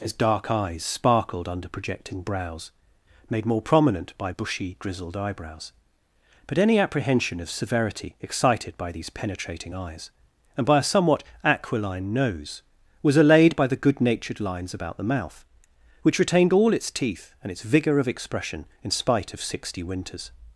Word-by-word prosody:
His 110 Hz, -, -5 dB
dark 110 Hz, -2 st, 0 dB
eyes 95 Hz, -7 st, -2 dB
sparkled 110 Hz, -6 st, +1 dB
under 90 Hz, +1 st, -7 dB
projecting 90 Hz, +1 st, -9 dB
brows, 90 Hz, -5 st, -7 dB, 0.6 s
made 110 Hz, -1 st, -3 dB
more 115 Hz, -1 st, 0 dB
prominent 150 Hz, -, +3 dB
by -, -, -5 dB
bushy 95 Hz, 0 st, -6 dB
grizzled 95 Hz, -2 st, -9 dB
eyebrows; 85 Hz, -7 st, -8 dB, 0.7 s
but 140 Hz, -, -6 dB
any 215 Hz, +3 st, +5 dB
apprehension 135 Hz, -, +1 dB
of 85 Hz, -2 st, -9 dB
severity 115 Hz, -2 st, -3 dB
excited -, -, 0 dB
by 85 Hz, -1 st, -7 dB
these 80 Hz, 0 st, -10 dB
penetrating 85 Hz, +1 st, -8 dB
eyes, 85 Hz, -4 st, -11 dB, 0.4 s
and -, -, -2 dB
by 150 Hz, 0 st, +7 dB
a 145 Hz, 0 st, +2 dB
somewhat 170 Hz, -8 st, +3 dB, 0.2 s
aquiline 100 Hz, -3 st, -1 dB
nose, 110 Hz, -, -2 dB, 0.4 s
was 150 Hz, -1 st, +4 dB
allayed 160 Hz, 0 st, +9 dB
by 140 Hz, -, +3 dB
the 135 Hz, 0 st, -1 dB
good 140 Hz, +1 st, +2 dB
natured 120 Hz, -3 st, 0 dB
lines 90 Hz, -3 st, -6 dB
about -, -, -9 dB
the -, -, -8 dB
mouth, -, -, -3 dB, 0.6 s
which 155 Hz, +1 st, +4 dB
retained 180 Hz, 0 st, +5 dB
all 210 Hz, +2 st, +6 dB
its -, -, -3 dB
teeth -, -, -5 dB
and 100 Hz, -, -8 dB
its 90 Hz, -, -11 dB
vigour 150 Hz, +5 st, +3 dB
of 140 Hz, -2 st, +2 dB
expression 120 Hz, -, -6 dB, 0.2 s
in -, -, -8 dB
spite -, -, 0 dB
of -, -, -12 dB
sixty 90 Hz, -, -6 dB
winters. 90 Hz, -7 st, -9 dB
110 Hz, 160 wpm, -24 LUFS, 90-145 Hz, 0.7 s, allayed